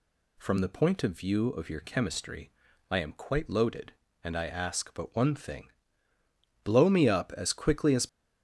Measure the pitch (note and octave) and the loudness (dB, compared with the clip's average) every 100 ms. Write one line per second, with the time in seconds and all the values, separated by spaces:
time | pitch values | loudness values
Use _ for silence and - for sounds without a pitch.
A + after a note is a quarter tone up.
0 | _ _ _ _ - G2 F#2 - D#3+ F#3+ | _ _ _ _ -2 0 0 0 0 2
1 | A#2 E2+ F#2 G#2 A#2 - D#2+ D#2 - C3+ | -4 -4 -2 0 0 -4 -8 -10 -4 -2
2 | G2+ - - - - _ _ _ _ F#2 | -2 -4 -10 -14 -16 _ _ _ _ -2
3 | D#2 - - C#3+ D#3+ G2 A#2 - - _ | -2 -10 -4 -4 -2 0 0 -2 -16 _
4 | _ _ E2+ E2 E2 F2 F2+ - - - | _ _ -6 -6 -6 -4 -4 -6 -8 -10
5 | E2 E2 D#2+ C#3+ - C#2+ - _ _ _ | -6 0 0 0 -8 -12 -14 _ _ _
6 | _ _ _ _ _ _ - A2+ F3 F#3+ | _ _ _ _ _ _ 2 6 6 6
7 | C3 F#2 - - F#2 - - D3 D3+ B2+ | 6 4 -2 -6 -6 0 0 2 2 2
8 | - _ _ _ | 0 _ _ _